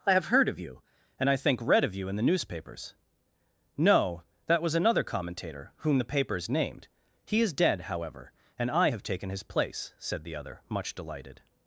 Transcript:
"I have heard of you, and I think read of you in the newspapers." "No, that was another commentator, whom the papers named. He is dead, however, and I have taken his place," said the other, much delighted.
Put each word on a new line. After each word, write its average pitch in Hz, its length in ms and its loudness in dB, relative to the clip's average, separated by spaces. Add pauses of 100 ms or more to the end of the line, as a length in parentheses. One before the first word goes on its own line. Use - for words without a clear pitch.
"I 190 80 4
have 185 120 4
heard 208 240 4
of 90 80 -4
you, 71 240 -10 (380)
and 135 100 4
I 139 80 4
think 131 240 2
read 175 220 4
of 104 100 -2
you 95 160 -4
in 98 60 -2
the 107 80 0
newspapers." 92 720 -2 (800)
"No, 135 460 4 (240)
that 165 140 2
was 160 140 0
another 180 280 4
commentator, 87 720 -6
whom 147 220 2
the 131 60 2
papers 127 440 -2
named. 110 400 -4 (380)
He 220 160 2
is 185 120 0
dead, 127 280 2
however, 85 500 -6 (260)
and 123 140 0
I 165 180 4
have 113 140 -2
taken 95 280 -4
his 98 120 -4
place," - 560 -4
said 80 260 -6
the 80 120 -8
other, 69 320 -10
much 101 260 -4
delighted. 73 480 -10 (240)